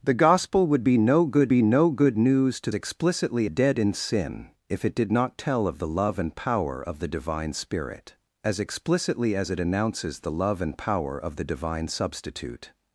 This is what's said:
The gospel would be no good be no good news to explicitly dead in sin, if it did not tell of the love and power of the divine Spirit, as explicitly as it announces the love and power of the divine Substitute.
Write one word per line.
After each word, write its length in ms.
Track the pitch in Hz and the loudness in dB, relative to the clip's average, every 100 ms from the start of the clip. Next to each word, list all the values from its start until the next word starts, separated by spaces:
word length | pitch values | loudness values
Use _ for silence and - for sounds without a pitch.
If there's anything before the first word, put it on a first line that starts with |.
The 100 | - | 0
gospel 500 | 117 151 180 - 196 | 4 6 6 4 2
would 180 | 175 143 | 4 2
be 140 | 120 123 | 4 4
no 280 | 107 151 | 6 4
good 280 | 165 143 127 | 4 2 4
be 140 | 127 | 4
no 280 | 107 123 170 | 6 4 4
good 280 | 139 143 107 | 4 2 4
news 420 | 123 135 131 120 | 4 4 2 -2
to 100 | - | -6
explicitly 760 | 104 - - 165 175 160 120 104 | -6 -8 -2 -2 0 -2 0 0
dead 320 | 80 135 120 | 2 2 2
in 140 | 104 | 0
sin, 580 | 95 - 110 76 55 - _ _ | 0 -2 -2 -2 -8 -14 _ _
if 160 | 98 | -2
it 100 | 110 | -2
did 180 | - 107 | 0 0
not 260 | 113 127 - | 2 0 -4
tell 300 | - 127 98 | -4 0 0
of 100 | 71 | -2
the 80 | 82 | -4
love 320 | 82 104 98 | 0 -2 -2
and 160 | 82 | -6
power 480 | - - 113 76 65 | -6 -2 -2 -2 -6
of 160 | 78 76 | -10 -8
the 80 | 82 | -6
divine 460 | 80 71 78 78 | -6 -4 -4 -6
Spirit, 640 | 71 - 92 65 - - _ _ _ | -8 -6 -6 -6 -12 -18 _ _ _
as 160 | 107 98 | -4 -4
explicitly 760 | 101 - - 180 - 123 120 98 | -6 -6 -2 -2 -2 -2 0 0
as 120 | 87 | -2
it 120 | 87 | -2
announces 580 | 87 98 110 107 85 73 | 0 0 -2 -4 -8 -6
the 120 | 80 | -6
love 300 | 78 98 92 | -2 -2 -2
and 160 | 82 - | -4 -4
power 400 | - 98 71 69 | -4 -2 -4 -6
of 200 | 85 76 | -8 -8
the 80 | |
divine 420 | 73 76 82 80 80 | -6 -4 -4 -4 -6
Substitute. 880 | - 92 - - - 64 60 - _ _ | -4 -6 -6 -12 -12 -12 -12 -18 _ _